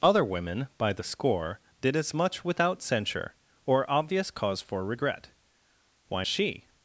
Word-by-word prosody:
Other 195 +3 +8
women 95 +6 -3
by 110 -3 +3
the - - -8
score - - 0 0.2
did 130 +1 +3
as 160 0 +1
much 180 +4 +1
without 175 0 +2
censure 110 -5 -1 0.3
or 135 +1 +4
obvious 155 +7 +2
cause 100 -3 -1
for 95 0 -5
regret. 115 +5 -2 0.8
Why - - -2
she? - - 0
135 Hz, 150 wpm, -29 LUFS, 105-175 Hz, 0.8 s, Other